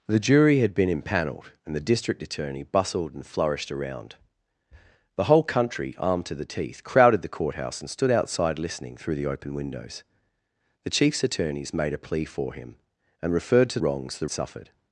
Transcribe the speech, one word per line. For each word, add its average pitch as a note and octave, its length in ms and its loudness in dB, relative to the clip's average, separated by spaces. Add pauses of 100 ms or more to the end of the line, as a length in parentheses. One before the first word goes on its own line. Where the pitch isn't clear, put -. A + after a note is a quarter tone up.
The G#2+ 120 4
jury C#3+ 400 6
had G#2+ 140 2
been F#2 160 2
impaneled E2 600 -2 (140)
and D#2 100 -6
the D2+ 120 -4
District - 360 0
Attorney C#2+ 400 -8
bustled F2+ 500 -2
and C#2 120 -12
flourished D2+ 460 -2
around. C2+ 440 -8 (1000)
The F#2 100 0
whole D#3 180 8
country A#2 540 -2
armed F2+ 280 0
to D#2 100 -8
the C#2+ 100 -6
teeth - 380 -8
crowded A#2+ 380 8
the D#2 80 -8
courthouse C#2+ 500 -6
and C#2+ 100 -10
stood C3 220 0
outside E2+ 460 0
listening C#2+ 400 -8
through D#2+ 180 -2
the C#2+ 120 -2
open C#2 260 -6
windows. C2 500 -8 (800)
The - 60 -6
Chief's - 340 2
attorneys D2+ 520 -2
made D2+ 180 0
a C#2+ 60 -6
plea D#2+ 260 -4
for C2 280 -6
him, B1 240 -14 (440)
and E2+ 100 -2
referred A#2+ 380 4
to - 100 -4
wrongs C#2 420 -2
the D2+ 100 -4
suffered. A#1 400 -8 (220)